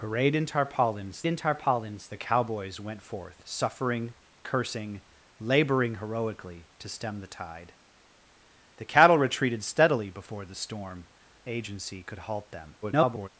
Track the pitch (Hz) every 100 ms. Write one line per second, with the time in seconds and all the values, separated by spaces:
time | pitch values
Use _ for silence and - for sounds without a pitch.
0 | 110 113 139 151 156 147 139 - 120 104
1 | 98 87 165 165 160 147 143 120 107 101
2 | - 107 - 120 113 107 95 95 104 107
3 | - 104 87 - - - 123 - 127 120
4 | 117 - - _ - 127 117 117 107 101
5 | - - _ _ 110 139 147 131 120 107
6 | 107 113 113 104 92 85 85 _ 104 -
7 | 113 104 95 - 87 82 87 - _ _
8 | _ _ _ _ _ _ _ - 110 147
9 | 170 165 131 - 131 113 - - 160 131
10 | 101 90 - 104 92 92 - 107 95 90
11 | 87 _ - - 123 117 110 98 - 98
12 | 90 98 - 107 - 82 78 78 107 135
13 | 131 110 98